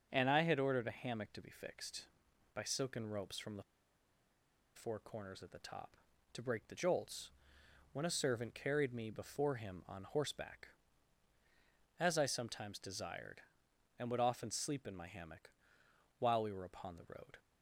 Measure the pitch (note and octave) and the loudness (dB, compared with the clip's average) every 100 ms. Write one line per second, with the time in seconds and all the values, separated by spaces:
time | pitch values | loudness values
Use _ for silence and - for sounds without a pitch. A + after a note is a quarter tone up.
0 | _ C3+ C3 D3 E3 C#3+ C3+ B2+ A2+ - | _ 4 6 6 6 6 6 4 0 -4
1 | B2+ A2+ G#2 - - - - - - - | -4 -2 -4 -8 -12 -10 -10 -8 -8 -8
2 | - _ _ _ _ - G#2 - C3+ B2 | -12 _ _ _ _ -6 -2 0 0 -2
3 | A2 G#2 F#2 - - G#2 - _ _ _ | -2 -2 -2 -6 -6 -8 -10 _ _ _
4 | _ _ _ _ _ _ _ - A#2+ A2 | _ _ _ _ _ _ _ -8 -4 -4
5 | - A2 G2 F#2 F2+ - - - - - | -4 -8 -8 -10 -12 -12 -10 -10 -10 -18
6 | _ _ _ - B2 A2+ - G2+ F3+ C#3+ | _ _ _ -6 0 -2 -2 2 4 4
7 | A2+ - - - - - - - - C3 | 2 -10 -10 -16 -20 -20 -20 -20 -8 -2
8 | E3+ - C#3 A2+ A#2 - C#3+ D3 C3+ A#2+ | 0 4 4 4 0 -2 2 4 4 0
9 | A2 G2+ - - C#3+ B2 G#2+ F#2 - G2 | -4 -6 -6 2 2 2 -4 -8 -8 -10
10 | F#2+ D3+ C#3+ - - - - - _ _ | -2 0 0 -2 -8 -8 -18 -20 _ _
11 | _ _ _ _ _ _ _ _ _ - | _ _ _ _ _ _ _ _ _ 2
12 | F3 E3 C#3 - A#2 - G#2 G2 G2 G2 | 4 6 4 2 -2 -4 -8 -8 -8 -4
13 | F2 - G1+ - - _ _ _ _ - | -4 -4 -8 -14 -20 _ _ _ _ -6
14 | A#2+ A#2+ B2 A#2+ A#2 - - C#3+ G#2+ F#2+ | 0 4 4 2 -4 -2 -2 -2 -4 -8
15 | E2+ G2 E2 D#2+ - _ _ - _ _ | -8 -10 -10 -12 -16 _ _ -20 _ _
16 | _ _ A#2+ A#2 G#2+ F#2+ F2+ - F#2+ E2+ | _ _ 4 6 2 -2 -6 -8 -8 -10
17 | - - - - _ _ | -12 -12 -12 -18 _ _